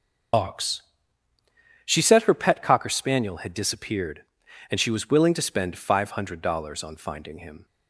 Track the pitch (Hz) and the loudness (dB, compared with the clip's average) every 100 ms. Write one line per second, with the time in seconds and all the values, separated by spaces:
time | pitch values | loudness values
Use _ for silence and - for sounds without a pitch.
0 | _ _ _ 113 92 - - - _ _ | _ _ _ 0 0 -8 -8 -8 _ _
1 | _ _ _ _ _ _ _ _ - 165 | _ _ _ _ _ _ _ _ -2 0
2 | - 226 220 170 - - - 123 110 - | 6 6 6 2 2 0 4 2 2 -4
3 | 131 135 104 87 98 87 98 110 - 104 | 0 0 0 -6 -8 -6 -6 -6 -4 -4
4 | 85 73 _ _ _ - - 101 - 110 | -4 -8 _ _ _ -20 -6 -2 -2 -2
5 | - 151 165 165 - 104 92 85 - 101 | 2 4 4 2 -2 -4 -4 -8 0 0
6 | 101 - 98 85 87 82 76 73 80 78 | 0 -6 -8 -6 -4 -4 -6 -12 -12 -12
7 | - 76 76 80 85 78 _ _ | -10 -10 -12 -16 -16 -20 _ _